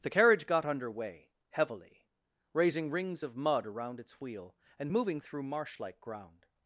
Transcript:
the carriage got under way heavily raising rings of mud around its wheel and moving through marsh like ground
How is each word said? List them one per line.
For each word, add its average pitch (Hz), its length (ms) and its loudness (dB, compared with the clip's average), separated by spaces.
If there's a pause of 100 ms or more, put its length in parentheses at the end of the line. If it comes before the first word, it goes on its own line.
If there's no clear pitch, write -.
the 143 60 -2
carriage 208 380 6
got 165 180 4
under 139 260 -2
way 104 400 -8 (200)
heavily 113 560 -2 (480)
raising 160 360 4
rings 180 340 -4
of 123 140 -8
mud 139 300 2
around 120 320 -8
its - 220 -16
wheel 107 340 -10 (240)
and 147 140 -4
moving 190 300 0
through 143 220 -8
marsh 147 360 -8
like 98 220 -10
ground 98 460 -14 (180)